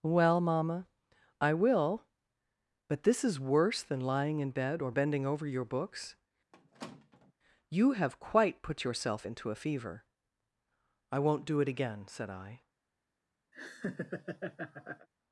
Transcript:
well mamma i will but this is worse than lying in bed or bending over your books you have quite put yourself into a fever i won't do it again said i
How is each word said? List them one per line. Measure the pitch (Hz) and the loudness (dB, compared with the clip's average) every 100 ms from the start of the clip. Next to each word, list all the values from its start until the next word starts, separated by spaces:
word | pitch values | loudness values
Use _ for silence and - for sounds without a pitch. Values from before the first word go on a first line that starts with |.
well | 160 175 165 175 | 4 6 6 6
mamma | 170 165 160 170 185 _ _ _ _ _ | 4 2 0 -4 -8 _ _ _ _ _
i | 147 | 2
will | 160 240 226 147 220 _ _ _ _ _ _ _ _ _ | 4 4 4 2 -2 _ _ _ _ _ _ _ _ _
but | 147 | 2
this | 202 247 | 2 4
is | 254 147 | 0 -2
worse | 131 147 185 - | 2 4 4 0
than | - 135 | -4 -4
lying | 127 135 143 151 | 0 0 0 -2
in | 139 | -2
bed | 131 131 165 | -2 -2 -2
or | 135 | -2
bending | 117 147 143 | 0 2 0
over | 135 147 | -2 -2
your | 151 127 | -4 -4
books | 123 127 190 - - - _ _ _ - _ _ - - _ _ _ _ _ _ _ | -2 -4 -4 -10 -16 -18 _ _ _ -20 _ _ -16 -16 _ _ _ _ _ _ _
you | 170 254 | 2 2
have | 233 143 - | 4 -2 -4
quite | - 220 196 - | 2 4 4 0
put | - 147 | -8 -4
yourself | 127 117 123 107 | -2 -2 -2 -2
into | - 117 117 | -6 -8 -6
a | |
fever | 107 151 143 113 101 _ _ _ _ _ _ _ _ _ _ _ | -4 -4 -4 -6 -12 _ _ _ _ _ _ _ _ _ _ _
i | 135 | 2
won't | 147 147 | 2 2
do | 139 147 | 0 0
it | 139 | 0
again | 127 127 104 98 | 0 -4 -4 -12
said | - 104 | -10 -8
i | 95 98 120 _ _ _ _ _ _ _ _ _ - - - 190 - - - - - 190 - 165 - - - - _ _ | -8 -12 -16 _ _ _ _ _ _ _ _ _ -18 -18 -8 -8 -8 -10 -10 -10 -10 -10 -10 -14 -14 -16 -18 -20 _ _